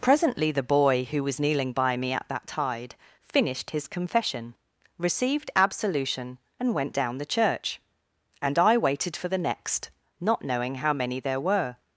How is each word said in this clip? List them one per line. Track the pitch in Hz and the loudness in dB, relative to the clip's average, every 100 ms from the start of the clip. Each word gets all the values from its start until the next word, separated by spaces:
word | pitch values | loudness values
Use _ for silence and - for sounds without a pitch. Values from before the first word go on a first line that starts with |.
"Presently | - 294 320 - 156 | 4 4 4 2 0
the | 143 | 0
boy | 123 147 139 127 | 2 4 6 4
who | 127 147 | 0 -2
was | 139 135 | -2 0
kneeling | 147 147 131 | 0 0 0
by | 123 131 | 0 0
me | 123 127 | 0 -2
at | 131 - | -4 -4
that | 135 - | -8 -6
tide | - 139 117 120 - - _ | -4 -4 -4 -10 -16 -20 _
finished | _ 294 165 131 - | _ 0 0 -4 -4
his | 151 - | -6 -4
confession, | 180 175 233 - 123 117 117 _ _ _ - | -6 0 0 0 -6 -10 -16 _ _ _ -4
received | 170 - 254 285 - - | -2 0 0 0 0 2
absolution | 196 - 208 151 135 - 123 127 _ _ | 2 2 -2 0 -2 -4 -8 -12 _ _
and | 247 | -2
went | 175 135 | 0 0
down | - 123 127 | -2 -2 -4
the | 147 | -4
church, | 226 208 127 - - _ _ _ _ _ _ | 2 2 0 -6 -10 _ _ _ _ _ _
and | 139 143 | 0 4
I | 190 233 | 4 6
waited | 151 143 - - | 2 0 -4 -4
for | 175 | -4
the | 185 | -2
next, | 151 - - - - _ _ _ | -2 -4 -6 -6 -8 _ _ _
not | 208 233 | -2 -2
knowing | 139 123 123 131 | 0 -2 -2 -2
how | 151 | 0
many | 147 123 127 | 0 -2 -2
there | 135 131 | -2 -2
were. | 156 202 131 123 _ | 0 0 0 -8 _